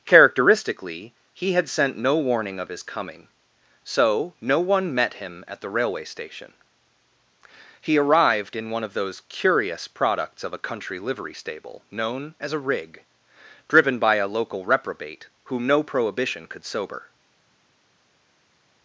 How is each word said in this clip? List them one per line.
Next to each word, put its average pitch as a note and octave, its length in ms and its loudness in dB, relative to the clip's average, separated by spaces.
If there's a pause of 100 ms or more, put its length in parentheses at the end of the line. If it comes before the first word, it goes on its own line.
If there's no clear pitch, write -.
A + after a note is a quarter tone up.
Characteristically, B2+ 1080 6 (200)
he F#3+ 200 -4
had F3 160 0
sent C#3 280 0
no C3 200 2
warning A2+ 420 -2
of F2+ 100 -6
his F2 140 -10
coming, E2+ 440 -10 (560)
so B2+ 580 0
no C3+ 180 2
one F#3 360 0
met B2 200 0
him F2+ 320 -12
at G2+ 140 -12
the G2+ 80 -8
railway G2+ 340 -2
station. - 500 -14 (1300)
He D#3 180 0
arrived C#3+ 580 4
in A2 140 -6
one A2+ 140 -4
of G2+ 100 -8
those G2 300 -4
curious A#2+ 640 -2
products G2+ 560 -2
of F2+ 100 -6
a F2 60 -12
country G2 400 -8
livery G2+ 340 -8
stable D2+ 600 -12
known B2 480 -6
as C#3+ 120 -8
a D3+ 80 -4
rig, A2 460 -4 (600)
driven C#3+ 320 6
by A2 160 4
a G2+ 120 0
local G#2 380 -4
reprobate E2 640 -4 (160)
whom B2 220 -4
no D3 160 4
prohibition A2+ 640 -4
could - 180 -16
sober. - 460 -8 (1700)